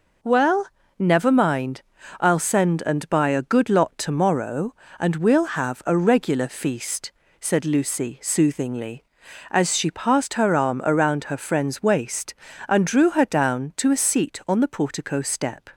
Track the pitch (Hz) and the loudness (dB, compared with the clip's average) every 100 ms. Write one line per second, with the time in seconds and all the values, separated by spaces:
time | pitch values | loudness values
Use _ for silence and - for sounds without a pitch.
0 | _ _ 233 247 285 381 392 _ _ _ | _ _ 0 2 4 2 -2 _ _ _
1 | 185 170 247 262 185 135 131 131 _ _ | 2 4 4 4 4 0 -4 -8 _ _
2 | - - 180 170 - 208 180 165 - 151 | -20 0 2 2 2 2 2 0 -2 -4
3 | - 156 143 139 131 247 247 190 165 - | 0 0 2 0 2 0 4 2 2 -2
4 | - 147 190 147 110 123 208 _ - - | -4 0 0 0 -4 -6 -6 _ -20 -4
5 | 175 160 190 294 330 - 127 127 - 175 | -2 2 2 2 2 -2 -4 -4 -2 2
6 | 185 247 - 131 127 - 147 120 - - | 4 2 2 -2 -2 -4 -4 -4 -8 -10
7 | - _ _ _ - 165 160 147 139 - | -12 _ _ _ -2 -2 0 0 -2 -4
8 | 123 - - - 151 143 127 123 113 120 | -6 -6 -4 2 2 2 -6 -6 -8 -12
9 | _ _ - - - - 180 - 165 - | _ _ -20 -20 -4 0 0 0 -4 -4
10 | 226 269 - - 214 156 135 131 156 156 | 0 0 0 -2 2 2 0 0 0 2
11 | 151 147 - 139 - 160 143 131 214 190 | 2 0 -6 -10 -2 -2 -2 -2 0 0
12 | 117 - - - - - - 202 180 247 | -2 -10 -12 -18 -20 -18 0 0 2 2
13 | 330 294 277 156 135 127 139 - 269 269 | 2 2 0 2 0 -2 -6 -2 0 0
14 | - 254 165 - - 196 277 - 143 - | 0 0 -2 -6 -2 0 0 -2 -4 -4
15 | - 143 135 - 131 107 - | -6 -6 -4 -4 -6 -6 -20